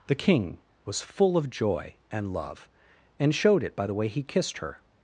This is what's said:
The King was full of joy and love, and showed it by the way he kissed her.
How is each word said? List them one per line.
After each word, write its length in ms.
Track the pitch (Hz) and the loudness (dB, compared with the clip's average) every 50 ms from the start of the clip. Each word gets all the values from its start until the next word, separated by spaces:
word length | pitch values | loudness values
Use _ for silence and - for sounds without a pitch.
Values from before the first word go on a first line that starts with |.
| _ | _
The 80 | - 139 | 0 -2
King 420 | - - - 180 127 98 80 82 - _ _ _ _ _ | 2 4 4 4 4 4 -2 -8 -12 _ _ _ _ _
was 200 | 104 104 - - | -8 -8 -8 -8
full 340 | - - - 196 185 175 | -10 0 2 2 4 4
of 140 | 170 147 127 | 2 0 -2
joy 420 | - - 117 104 92 73 - - - _ _ _ | -4 -2 0 0 0 -2 -4 -10 -16 _ _ _
and 220 | - 107 101 98 92 | -6 -6 -4 -4 -4
love, 340 | 87 76 76 76 - - _ _ _ _ _ _ _ _ _ _ _ | -4 -6 -6 -10 -14 -18 _ _ _ _ _ _ _ _ _ _ _
and 160 | 147 147 151 | 2 2 2
showed 280 | - - 214 208 165 113 | 4 4 4 4 4 0
it 120 | - - | -4 -4
by 100 | - 101 | -4 -4
the 100 | 101 101 | -2 -2
way 140 | 104 110 107 | -2 -2 -2
he 140 | 104 147 | -4 -6
kissed 360 | 135 - - 185 170 - - - | -6 -2 -2 -2 -2 -2 -8 -10
her. 220 | - 76 - - _ _ _ _ | -10 -12 -12 -14 _ _ _ _